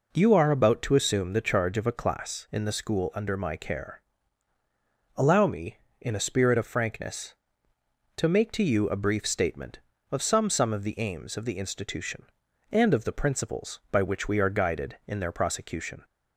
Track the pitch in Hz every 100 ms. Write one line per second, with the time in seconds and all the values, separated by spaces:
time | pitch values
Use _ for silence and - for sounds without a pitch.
0 | _ 156 214 196 151 139 107 120 - 139
1 | - 104 90 104 - 104 90 107 110 -
2 | 98 - - - - 107 107 - - 104
3 | 90 104 101 98 87 80 - 71 - -
4 | _ _ _ _ _ _ _ _ _ _
5 | _ - 139 190 190 82 85 - _ _
6 | 120 104 - 131 123 117 - 120 113 -
7 | - - - _ _ _ _ _ _ _
8 | _ - 160 190 220 - 190 107 104 98
9 | 101 104 - - 92 - 65 - _ _
10 | _ 139 - 220 214 - 117 107 101 101
11 | 110 82 60 - 117 92 95 - - -
12 | - - _ _ _ _ _ 214 233 127
13 | 104 - 143 131 - - - - _ 101
14 | 95 95 - 104 98 104 90 78 67 -
15 | - 104 87 - 85 - - 82 - -
16 | _ _ _